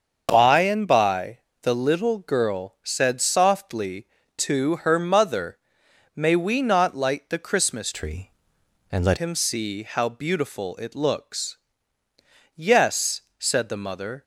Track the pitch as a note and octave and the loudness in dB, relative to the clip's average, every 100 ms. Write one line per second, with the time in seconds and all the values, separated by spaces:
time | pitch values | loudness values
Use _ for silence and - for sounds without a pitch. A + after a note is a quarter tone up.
0 | _ _ - A#2 B2 D3 F#3+ G#3+ G3 A#2+ | _ _ 2 6 6 6 2 -2 2 4
1 | G2+ F#2 F#2+ A#2 _ _ - B2 C3 E3+ | 4 0 -6 -14 _ _ -2 0 2 2
2 | A#3 A3 - C3 A2 F#2+ F#2+ _ - - | 0 -4 -2 0 0 -2 -8 _ -10 0
3 | C3 B2+ - - F#3 G3 - A#2 G2 F#2 | 0 0 -2 4 4 2 -4 -6 -6 -6
4 | - _ _ - - C#3 C#3 E3 D#3+ E3 | -14 _ _ -8 -2 0 0 0 0 0
5 | F3 G3 G#3 G#2+ F2 - _ _ _ _ | 2 2 2 -2 -6 -12 _ _ _ _
6 | _ - D#3 E3+ F3 B3 B3+ F#3 F3+ C3+ | _ -2 0 2 0 -2 2 2 2 0
7 | C3+ C#3+ _ E3+ - G3 - A#2 G2+ - | -2 -2 _ -8 -2 -2 -2 -4 -10 -8
8 | D#2+ E2 - _ _ _ _ _ _ G2 | -10 -10 -14 _ _ _ _ _ _ 0
9 | F2+ F2+ E3+ E3+ - A#2 G#2+ G2+ A2 - | 2 2 -2 -4 -4 -4 -6 -6 -6 -2
10 | A#2+ A#2 D3+ F3+ C3+ - F#2+ - A#2 C3+ | -2 -4 -4 -2 -4 -6 -8 -8 -12 -2
11 | D3 A2+ _ - - - _ _ _ _ | -2 -2 _ -10 -10 -12 _ _ _ _
12 | _ _ _ _ _ - E3 A#3 B2+ - | _ _ _ _ _ -8 4 4 4 0
13 | - - _ _ - B2+ A2+ G#2 G2 F#2 | -4 -6 _ _ -2 -2 -2 -8 -8 -8
14 | G2 C3+ | -10 -10